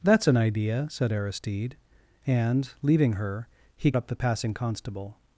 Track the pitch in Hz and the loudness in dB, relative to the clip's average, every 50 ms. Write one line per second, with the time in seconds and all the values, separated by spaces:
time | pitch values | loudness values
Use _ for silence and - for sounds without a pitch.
0 | - 190 220 220 - 156 131 117 113 113 101 110 107 107 113 127 147 151 - - | 6 4 4 6 6 4 4 4 4 2 0 0 -2 -2 -2 -4 -4 -6 -2 -2
1 | 131 113 107 104 101 101 98 - - 107 101 98 110 123 - _ _ _ _ _ | -2 0 0 -2 -4 -4 -6 -8 -8 -6 -6 -6 -6 -8 -10 _ _ _ _ _
2 | _ _ _ _ _ 135 127 120 113 117 123 135 135 - - _ - 143 160 160 | _ _ _ _ _ 0 0 2 2 2 0 0 -2 -4 -10 _ 2 2 4 4
3 | 147 120 107 92 107 101 98 110 117 _ _ _ _ _ _ _ - 147 135 123 | 4 2 2 -2 -4 -4 -6 -8 -10 _ _ _ _ _ _ _ 0 0 0 0
4 | - - 120 - 127 123 113 - - 113 104 - 120 117 110 - _ 110 98 98 | -4 -4 -6 -2 -2 -2 -2 -2 -4 -6 -4 -4 -4 -4 -6 -6 _ -10 -10 -10
5 | 98 101 104 _ _ _ _ | -12 -12 -16 _ _ _ _